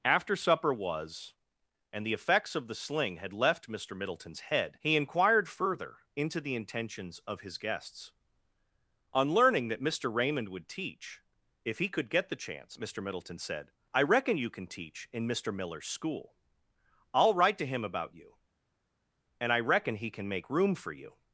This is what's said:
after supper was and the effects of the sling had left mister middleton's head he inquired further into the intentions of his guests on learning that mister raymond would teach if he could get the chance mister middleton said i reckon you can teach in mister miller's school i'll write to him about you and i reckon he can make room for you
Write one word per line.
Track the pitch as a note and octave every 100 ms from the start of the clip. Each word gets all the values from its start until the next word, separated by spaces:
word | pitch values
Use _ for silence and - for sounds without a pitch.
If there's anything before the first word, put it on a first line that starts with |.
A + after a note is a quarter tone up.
after | B2+ E3+ -
supper | G3 - E3+ D3+
was | A#2+ F#2 D#2 D#2+ - - _ _ _ _ _ _
and | G#2+
the | G#2+
effects | G#2+ - G3 -
of | D#3+ A#2
the |
sling | A2+ - D3+ A#2+ E2+
had | F#2+
left | G2+ C3+ - -
mister | G#2+ -
middleton's | F#2+ G2 E2+ - D#2+
head | - D3 E2 -
he | D3+
inquired | D#3 C#3 E3+ G3 A3+ E3+
further | - F#3+ D#3+ C#2+ - _
into | - D#3 E3
the | C#3+
intentions | B2 G#2 A#2+ A2+ - F#2 E2 -
of | G2+
his | G2 D2+
guests | G#2+ G2 - - - _ _ _ _ _ _ _ _ _ _
on | C3+ C#3
learning | F3+ C4 F#3 A#2+
that | A2
mister | C#3 - B2+
raymond | A2 C3 D3 G#2
would | F#2 -
teach | - E3 - - - _ _ _ _
if | A#2 A2
he | F#3+
could | E3+ A#2+
get | E3 F#3
the |
chance | - - D2 - -
mister | G#2+ -
middleton | G2 F#2 - E2+
said | - D#2 D2 _ _
i | C3
reckon | C#3+ A#3+ C4 F3+
you | A#2
can | -
teach | F2+ - D#2+ - -
in | A#2 A#2
mister | A#2 -
miller's | G2 F2+ D#2+
school | - - D#3+ C3 - _ _ _ _ _ _ _ _
i'll | C3 G#3
write | F3+ F#3 G#3
to | C#3
him | C3
about | G#2 F2+ E2
you | D#2+ F2 _ _ _ _ _ _ _ _ _ _ _
and | A#2+
i | A#2+
reckon | A#2 F#3+ C3+ G#2+
he | A2+
can | - G2+
make | F#2+ -
room | C#3+ G3+
for | F3 -
you | C#2+ C2 - _